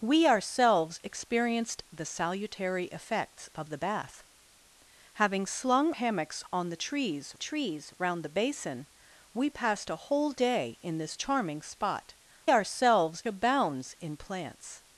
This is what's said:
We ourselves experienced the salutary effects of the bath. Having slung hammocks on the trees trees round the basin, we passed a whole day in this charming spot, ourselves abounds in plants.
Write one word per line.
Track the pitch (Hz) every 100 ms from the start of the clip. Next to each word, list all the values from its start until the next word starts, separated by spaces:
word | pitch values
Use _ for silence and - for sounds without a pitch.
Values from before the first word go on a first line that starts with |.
We | 220 320
ourselves | 330 220 - - 240 190 160 -
experienced | - - - 233 240 233 233 - -
the | 165
salutary | 156 - 170 196 208 - 185 185
effects | 180 - - 214 - - -
of | - 151
the | 151
bath. | 180 208 - - - _ _ _ _ - - - - -
Having | 208 190 196
slung | - 262 254 311
hammocks | - 233 196 156 - -
on | 180 175
the |
trees | 165 - 285 247 143 135 -
trees | - 302 247 151 - -
round | 185 175
the | 151
basin, | 170 254 285 165 123 147 - - - -
we | 220 285
passed | - 240 202 -
a | 160
whole | - 285 294
day | 262 247 233 120 117
in | 175 160
this | 156 -
charming | - 277 185 151
spot, | - - 202 143 - - - - -
ourselves | 247 185 - 247 214 160 165 233
abounds | 196 240 277 190 131 127 -
in | 160 151
plants. | - 190 139 - - - _